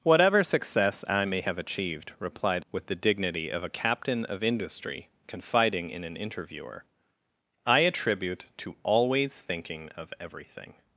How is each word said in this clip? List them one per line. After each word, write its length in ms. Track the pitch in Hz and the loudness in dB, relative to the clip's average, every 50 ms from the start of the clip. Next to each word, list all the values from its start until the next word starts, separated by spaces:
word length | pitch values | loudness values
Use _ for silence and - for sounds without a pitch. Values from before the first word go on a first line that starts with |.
| _ | _
"Whatever 400 | 165 160 160 180 196 196 208 180 | 8 8 8 8 8 6 4 4
success 640 | - - 147 - - - 110 101 101 - - - | 4 0 0 0 0 2 4 4 4 2 0 -2
I 180 | - 98 101 98 | 0 2 2 2
may 160 | 98 95 92 | 2 0 0
have 180 | 90 98 87 90 | 0 -2 -4 -4
achieved," 540 | 85 - - - 98 87 80 78 - - - | -6 -6 -4 -4 -2 -4 -4 -6 -8 -14 -12
replied 480 | _ - 90 - - - 98 90 90 - _ | _ -8 -8 -6 -2 -2 0 0 -2 -4 _
With 160 | - 95 - | -6 -6 -4
the 80 | - 98 | -4 -6
dignity 540 | 87 - 107 101 101 95 90 82 85 80 73 | 2 2 2 2 4 0 -2 -2 -4 -6 -4
of 120 | 60 87 | -6 -6
a 80 | 90 85 | -6 -6
Captain 560 | - - - 113 120 - - - 127 117 113 | -8 -2 0 0 0 0 -2 -4 -2 -2 -2
of 180 | - 98 95 110 | -4 -4 -2 0
Industry 640 | 113 120 113 95 80 - - - 71 69 80 85 _ _ _ _ | 0 0 0 -4 -6 -8 -10 -8 -8 -10 -10 -14 _ _ _ _
confiding 640 | - - 92 - - - 117 113 110 98 87 85 82 | -14 -14 -12 -8 0 2 4 4 4 2 -2 -4 -6
in 140 | - 87 87 | -8 -8 -8
an 100 | 82 85 | -10 -8
interviewer, 720 | - 104 107 - - 82 - 78 73 73 60 50 50 - _ _ _ _ _ _ _ _ _ _ _ _ _ _ _ _ | -8 -8 -8 -8 -10 -10 -10 -12 -12 -12 -12 -12 -14 -16 _ _ _ _ _ _ _ _ _ _ _ _ _ _ _ _
"I 140 | 120 120 139 | 4 4 6
attribute 640 | 165 180 170 - - 117 104 95 95 90 90 - - - _ - | 4 2 0 0 0 0 0 0 0 -4 -4 -6 -10 -18 _ -12
to 180 | - 95 - _ _ | -12 -12 -12 _ _
always 560 | 107 104 117 123 127 131 135 139 135 - - | 4 4 4 4 4 2 0 0 -2 -4 -8
thinking 480 | - - 90 85 82 - 82 80 80 76 - | -6 -6 -6 -6 -6 -8 -10 -10 -10 -14 -12
of 160 | - 80 80 - _ | -12 -12 -12 -12 _
everything." 540 | 87 82 - - 90 _ - - 95 - - _ _ _ _ | -12 -12 -12 -14 -16 _ -16 -16 -16 -18 -20 _ _ _ _